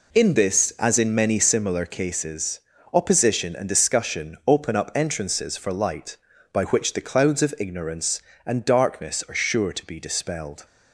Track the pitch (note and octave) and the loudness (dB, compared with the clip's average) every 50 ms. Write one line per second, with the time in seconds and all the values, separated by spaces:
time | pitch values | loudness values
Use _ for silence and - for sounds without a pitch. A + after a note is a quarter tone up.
0 | _ _ - A3 A#3 G#3 C#3+ A2 G2+ F#2+ - - - - - - - A#2 A2 A#2 | _ _ 2 4 4 6 6 4 4 4 4 0 0 0 -2 0 0 2 4 2
1 | A2+ A2 A2 A2+ A2 A2 A2 G2+ - - - A2 G#2 G2 F2+ F2 F2 - - - | 2 2 2 2 2 2 2 2 2 2 2 0 0 0 -2 -2 -4 -4 -4 -6
2 | F#2+ F2+ E2+ - - D#2 D#2 D#2 - - - - _ _ _ _ _ - - F3 | -6 -4 -4 -6 -8 -8 -8 -6 -6 -6 -6 -8 _ _ _ _ _ 0 0 0
3 | - - F#3+ - - A2+ G2 - - F2 E2 - G2+ F#2+ G2 - - - - A#2 | 2 4 2 6 6 4 2 2 -4 -6 -8 -8 -6 0 2 2 2 2 2 0
4 | A2 - - F2+ D2+ D#2 E2 - _ - D3 C#3+ D3 - G#2+ G#2 - - - C#3 | 0 -2 -6 -6 -8 -10 -14 -2 _ 4 4 4 4 0 0 0 -2 -2 -2 -2
5 | D#3 D#3 - - G#2 F2+ - - - D2+ - - - G2+ F#2 F#2+ G#2+ F#2 D#2 D2+ | -2 -2 -2 -6 -4 -4 -4 -4 -4 -8 -10 -6 -6 -6 -2 -2 -2 -2 -4 -6
6 | - - - _ _ _ _ _ _ _ - G2+ F#2 - - A#2 - - - G2+ | -12 -16 -18 _ _ _ _ _ _ _ -2 -2 0 2 0 0 0 -2 -6 -6
7 | - - - B2+ C#3 D3+ D3 - D3+ C#3+ - - G#2 F#2+ F2 F2+ E2 D#2+ E2 E2 | -8 -2 2 2 4 4 4 2 0 -2 -2 -6 -8 -6 -6 -6 -6 -6 -6 -4
8 | - - - - _ _ - _ _ - A#2+ B2 A2 - B2 B2 C3 - - - | -4 -4 -4 -6 _ _ -20 _ _ -4 -4 -2 2 4 4 4 4 2 0 -6
9 | - D#2 - - - - - - - - - A#2 G2+ F2 D#2+ - - - E2 D#2+ | -10 -8 -8 -8 -8 -6 -6 -4 -2 0 0 0 0 0 -4 -8 -10 -10 -12 -12
10 | - D2+ - - - - F2 E2 D#2 D2 D2 - - _ _ _ _ _ | -8 -6 -6 -6 -6 -6 -8 -8 -8 -10 -12 -14 -20 _ _ _ _ _